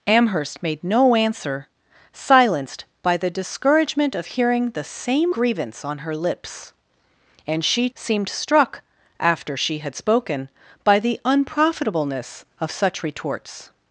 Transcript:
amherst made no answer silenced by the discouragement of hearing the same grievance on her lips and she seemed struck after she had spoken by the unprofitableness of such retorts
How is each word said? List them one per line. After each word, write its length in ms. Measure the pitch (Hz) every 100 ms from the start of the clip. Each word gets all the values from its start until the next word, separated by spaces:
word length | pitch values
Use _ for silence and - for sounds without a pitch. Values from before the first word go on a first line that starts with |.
| -
amherst 560 | 226 233 180 143 -
made 200 | 165 151
no 320 | 175 220 262
answer 520 | 226 220 220 147 139 - _ _ _ _
silenced 720 | - - 262 240 156 135 - - _
by 140 | 180 175
the 120 | 180
discouragement 880 | 175 185 - 269 311 302 - 294
of 100 | -
hearing 460 | - - 240 240 240
the 120 | 190
same 500 | 147 - - 269 349
grievance 540 | 285 247 190 120 -
on 140 | 143 147
her 160 | 160
lips 580 | 156 175 - - - - _ _ _ _ _ _ _ -
and 180 | 160
she 240 | 160 - 247
seemed 340 | - - 208 196
struck 540 | - - 302 269 - _ _ _ _
after 360 | 170 160 -
she 260 | 135 - 151
had 160 | 147 -
spoken 540 | - 233 240 139 135 _ - -
by 160 | - 202
the 200 | 233 233 247
unprofitableness 1200 | 277 269 - 311 320 240 170 143 135 117 - _ _
of 120 | 160
such 320 | - 190 -
retorts 680 | 156 - 151 123 - - - _ _